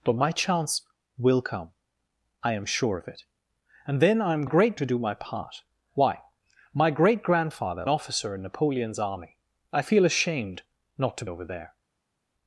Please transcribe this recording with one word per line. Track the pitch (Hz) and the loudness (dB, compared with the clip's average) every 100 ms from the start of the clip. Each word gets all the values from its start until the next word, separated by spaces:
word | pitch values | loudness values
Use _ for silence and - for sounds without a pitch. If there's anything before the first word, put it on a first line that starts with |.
But | - | 0
my | 117 147 | 2 0
chance | 165 - 175 151 - _ _ _ - | 0 0 0 0 -4 _ _ _ 0
will | 123 127 | 4 4
come. | - 104 82 _ _ _ _ _ _ _ | 0 -8 -8 _ _ _ _ _ _ _
I | 120 | -2
am | 107 | -2
sure | 98 - 120 90 | -4 -2 0 -2
of | - | -8
it, | - - _ _ _ _ _ | -18 -20 _ _ _ _ _
and | - 139 | -6 2
then | 170 220 | 4 4
I | 190 | 2
am | 156 | 0
great | 131 160 226 202 | 2 4 4 0
to | 131 | -2
do | 123 | 0
my | 110 | -2
part. | 104 - 110 - - _ _ _ | -4 -8 -8 -8 -16 _ _ _
Why! | - 131 - - _ _ _ _ | 0 0 0 -14 _ _ _ _
my | 139 160 | 0 2
great | 147 180 233 | 4 4 4
grandfather | - 170 160 - 101 87 87 | 2 0 0 -4 -4 -2 -2
officer | 147 - - 107 | -2 -2 -6 -6
in | 98 | -8
Napoleon's | 95 - 151 131 113 110 | -10 -2 0 0 -2 -2
army. | 101 95 82 _ _ _ _ | -4 -4 -12 _ _ _ _
I | 151 | -4
feel | - 214 | 2 4
ashamed | 175 - - 151 101 87 _ _ _ - | 4 2 -2 -2 -6 -10 _ _ _ -4
not | 127 - | -4 -4
to | |
over | 107 87 | -10 -10
there." | 87 87 82 _ _ _ _ _ _ _ | -10 -10 -12 _ _ _ _ _ _ _